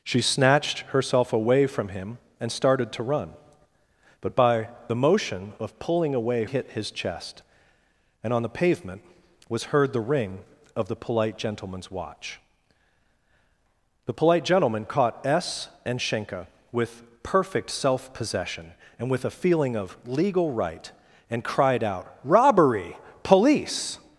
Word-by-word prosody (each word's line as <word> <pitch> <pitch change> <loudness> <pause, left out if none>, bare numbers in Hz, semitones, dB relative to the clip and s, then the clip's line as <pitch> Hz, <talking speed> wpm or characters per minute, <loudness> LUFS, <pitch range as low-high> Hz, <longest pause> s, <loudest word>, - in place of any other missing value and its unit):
She 125 - +1
snatched 140 +4 +4
herself 130 -2 +1
away 125 +4 +4
from 115 -6 -5
him 100 +5 -10 0.2
and 115 0 -5
started 125 -1 +2
to 120 - -5
run; 145 +4 -3 0.9
but - - -7
by 120 -3 +4 0.2
the 115 - -2
motion 120 - +1
of 110 0 -9
pulling 165 -4 0
away 120 -1 0
hit - - -5
his - - -6
chest, - - -7 0.8
and 110 - -4
on 120 -1 +1
the 115 - -4
pavement 140 - -1 0.5
was 115 0 -3
heard 140 -2 +2
the 120 - 0
ring 110 -7 -2 0.4
of - - -3
the - - -5
polite 110 -2 -2
gentleman's 100 -4 -8
watch. - - -10 1.7
The - - -5
polite 170 +1 +4
gentleman 150 - +2
caught - - 0
S - - -1
and 120 +1 -4
shenka 100 -6 -3 0.3
with 115 0 -4 0.2
perfect 190 0 0
self 130 -1 -1
possession, 90 -7 -6 0.3
and 120 +2 -5
with 130 0 -1
a - - -1
feeling 155 -9 +1
of 95 -4 -7
legal 165 +6 0
right, - - -5 0.4
and 115 0 -4
cried 130 -5 +2
out, 95 -4 -5
"Robbery! - - +5 0.3
police!" 195 +10 +4
120 Hz, 140 wpm, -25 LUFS, 110-140 Hz, 1.7 s, Robbery